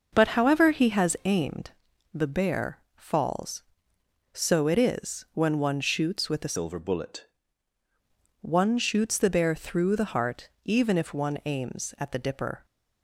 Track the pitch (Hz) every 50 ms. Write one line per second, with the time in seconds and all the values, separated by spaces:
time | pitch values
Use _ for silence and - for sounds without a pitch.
0 | _ _ - 220 220 - - 240 233 269 311 302 330 320 294 - 254 233 202 202
1 | 180 170 - - _ 190 202 185 143 - - - - - _ _ _ _ _ _
2 | _ _ - 147 156 139 139 180 190 185 139 117 117 135 143 _ _ _ _ _
3 | - - - 156 127 - - - - - - - _ _ _ _ _ _ _ _
4 | _ _ _ _ _ _ _ - - - 180 160 147 151 170 226 254 220 - -
5 | - - - - - _ _ 160 160 156 151 151 143 143 139 143 139 - - -
6 | 160 160 - - - - 156 151 - - - 92 85 82 87 85 80 95 92 82
7 | 78 - - - - _ _ _ _ _ _ _ _ _ _ _ _ _ _ _
8 | _ _ _ _ _ _ _ _ - - 156 180 190 214 240 240 - - - 208
9 | 220 - - - - 190 175 175 165 165 160 - - - - 170 175 185 208 214
10 | 220 - - 123 120 120 120 - - - _ _ _ - 208 247 247 220 196 170
11 | 160 - - 143 143 147 147 143 _ 151 143 135 127 - - - - - - -
12 | 143 - - 131 - 135 135 - 123 120 - - _ _ _ _ _ _ _ _